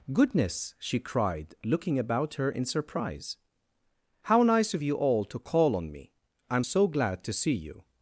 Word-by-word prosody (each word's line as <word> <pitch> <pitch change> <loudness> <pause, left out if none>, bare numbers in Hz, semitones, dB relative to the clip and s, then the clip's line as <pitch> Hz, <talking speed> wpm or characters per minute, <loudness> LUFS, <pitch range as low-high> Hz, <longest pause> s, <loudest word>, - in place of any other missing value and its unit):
"Goodness!" 165 - +2
she - - -2
cried, 75 0 -3
looking 165 - 0
about 125 +6 -2
her 135 -1 -1
in 125 - -4
surprise. 150 +4 -4 0.9
"How 225 +3 +6
nice 225 -2 +4
of 175 -5 -3
you 145 0 -1
all 125 -8 +2
to 100 - -9
call 160 -6 +3
on 80 -4 -5
me! 70 -2 -17 0.4
I'm 125 0 +1
so 195 +11 +3
glad 120 - -2
to - - -5
see - - +1
you!" 80 -1 -9
140 Hz, 170 wpm, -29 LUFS, 110-165 Hz, 0.9 s, How